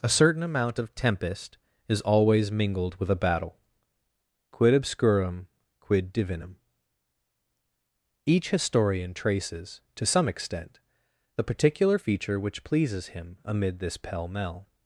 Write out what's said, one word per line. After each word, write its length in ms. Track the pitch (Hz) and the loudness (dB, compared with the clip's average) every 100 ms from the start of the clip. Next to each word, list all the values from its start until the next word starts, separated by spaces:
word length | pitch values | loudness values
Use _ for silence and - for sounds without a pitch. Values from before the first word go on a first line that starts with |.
A 60 | 120 | 0
certain 320 | - 156 160 | 4 4 4
amount 380 | 170 147 120 117 | -4 -2 -2 -4
of 180 | 113 | -8
tempest 600 | - 120 101 87 98 - _ _ _ - | -2 0 0 -4 -6 -12 _ _ _ -2
is 120 | 104 | -2
always 520 | 104 107 107 110 104 | 4 4 6 4 2
mingled 420 | 107 104 95 90 - | 0 -2 -2 -4 -4
with 100 | 92 | -2
a 60 | 95 | 0
battle. 400 | 92 85 85 _ _ _ _ _ _ _ _ _ _ | 2 0 -4 _ _ _ _ _ _ _ _ _ _
Quid 200 | - 117 | 2 4
obscurum, 720 | 139 139 - 117 101 92 90 92 _ _ _ | 4 0 0 2 4 0 -6 -12 _ _ _
quid 320 | _ 101 92 | _ 2 2
divinum. 420 | 117 92 85 90 90 _ _ _ _ _ _ _ _ _ _ _ _ _ _ _ _ | -4 -2 -6 -10 -18 _ _ _ _ _ _ _ _ _ _ _ _ _ _ _ _
Each 260 | - 175 - | 0 0 2
historian 640 | 196 - 123 104 95 90 | -2 0 2 2 0 -6
traces, 680 | 90 110 98 - 85 85 - _ - | -4 -2 0 -4 -12 -14 -20 _ -6
to 80 | |
some 240 | 110 180 139 | 0 2 2
extent, 500 | - - 85 80 _ _ _ _ _ _ | -4 -8 -8 -10 _ _ _ _ _ _
the 80 | - | -6
particular 560 | - 117 151 - 196 202 | -4 2 2 4 0 2
feature 420 | - 101 - 101 | 0 -2 -2 -4
which 240 | 101 - | -4 -8
pleases 520 | - 156 147 98 - | -4 0 0 -4 -8
him 240 | 87 87 92 | -14 -14 -14
amid 360 | 104 107 98 90 | -6 -2 -2 -2
this 180 | 90 - | -8 -8
pell 320 | - 87 87 | -8 -8 -6
mell. 380 | 101 92 90 101 _ | -6 -8 -8 -18 _